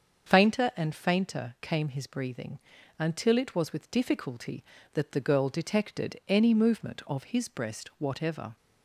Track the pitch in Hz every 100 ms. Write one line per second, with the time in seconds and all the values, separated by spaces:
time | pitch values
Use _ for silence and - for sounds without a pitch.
0 | _ _ - 190 214 - 247 - 156 -
1 | - 180 190 147 120 - - 160 151 135
2 | 131 139 131 120 - 143 _ - - -
3 | 160 160 233 240 269 175 151 160 _ 240
4 | 254 311 - 120 - - _ - - -
5 | 143 143 127 143 135 165 - 214 208 -
6 | - - - 202 233 220 226 220 - -
7 | - 139 - 247 233 - 110 107 - _
8 | 143 131 160 156 113 113 _ _